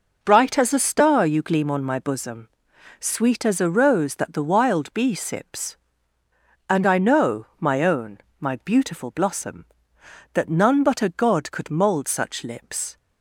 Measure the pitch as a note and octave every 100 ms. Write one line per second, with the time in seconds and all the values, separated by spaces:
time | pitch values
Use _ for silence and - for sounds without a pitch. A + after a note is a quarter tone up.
0 | _ _ - G#3 B3+ - B3 C#4 - -
1 | D4+ C#4 E3 D#3 - D#3+ D3 C#3+ C3+ C3
2 | C#3 C3 B2 A2+ A2+ _ _ _ - -
3 | - - A#3 - A#3 F#3 F3 F#3 C#4+ G#3+
4 | C#3+ - C#3+ - D3 G3+ B3+ F3 C#3 -
5 | B3+ F#3 - A2+ - - - - _ _
6 | _ _ _ _ _ _ - F#3+ G3 F#3
7 | G3 D4+ D3 A2 - _ D3+ C3+ F3 D3
8 | A2 G2 _ _ C#3+ C3 - B3 C4+ E3
9 | B2 D#3 F#3+ - - E3+ - _ _ _
10 | - - - - - D#3+ G#3+ C#4+ C#4+ B3
11 | G3+ - A#3 E3+ - - - D#3 G#3 E3
12 | C3 - - - A#2+ A#2 _ - - -
13 | _ _